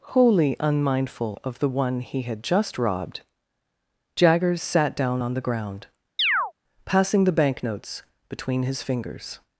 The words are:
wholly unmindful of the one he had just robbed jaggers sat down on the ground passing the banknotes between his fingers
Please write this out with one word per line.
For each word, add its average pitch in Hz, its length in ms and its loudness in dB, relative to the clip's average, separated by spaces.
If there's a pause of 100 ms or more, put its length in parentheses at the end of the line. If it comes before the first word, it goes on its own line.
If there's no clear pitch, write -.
wholly 202 560 4
unmindful 135 840 0
of 123 160 -6
the 143 100 2
one 127 320 -2
he 127 220 -6
had 113 200 -6
just 202 340 0
robbed 98 440 -2 (960)
jaggers 175 460 2
sat 151 340 0
down 127 280 0
on 123 140 -2
the 127 60 -2
ground 104 460 -6 (1000)
passing 190 380 2
the 185 80 4
banknotes 135 680 -2 (280)
between 127 340 -4
his 131 180 -4
fingers - 580 -6 (200)